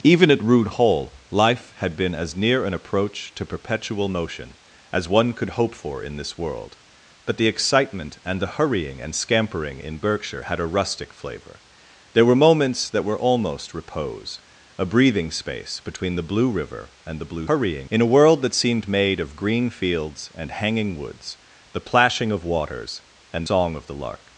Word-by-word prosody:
Even 175 -1 +8
at 140 - +5
Rood 115 0 +5
Hall 100 - +2 0.2
life 115 +4 +2
had 95 -4 -4
been 90 0 -1
as 80 0 -6
near 115 +7 +2
an 100 - -3
approach 100 +4 -4
to - - -7
perpetual 100 -3 -4
motion 85 -3 -7 0.3
as 90 -2 -1
one 110 +6 +4
could 115 - -6
hope 115 -1 -1
for - - -9
in 75 0 -10
this 70 - -8
world; - - -8 0.5
but - - -2
the 115 - +3
excitement 110 - +1
and 95 +1 -4
the 100 - -5
hurrying 90 - -1
and - - -10
scampering 95 - -1
in 80 +1 -10
Berkshire 105 +2 -3
had 85 - -5
a 85 - -1
rustic 95 +2 -2
flavour; - - -14 0.5
there 115 - +7
were 125 +5 +7
moments 145 -6 +4
that - - -1
were 105 +1 -2
almost 120 - -1
repose, - - -8 0.3
a 95 - -3
breathing 115 -5 +4
space - - -7
between 90 -1 -6
the 85 -2 -5
blue 115 +6 +2
river - - -6 0.2
and 80 -1 -10
the - - -11
blue 85 -1 -7
hurrying, 65 0 -1
in 110 - +3
a 115 0 +3
world 150 +2 +8
that 125 - -1
seemed 115 -4 +1
made 100 -1 +2
of 75 -1 -11
green 115 +5 0
fields 80 -9 -4
and - - -10
hanging 105 -4 -2
woods, 75 - -11 0.3
the - - -5
plashing 125 -2 +3
of 100 -5 -3
waters, 85 0 -5 0.3
and 85 -1 -5
song 85 -1 +1
of 75 - -12
the - - -11
lark. 70 - -10
100 Hz, 185 wpm, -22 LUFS, 85-120 Hz, 0.5 s, Even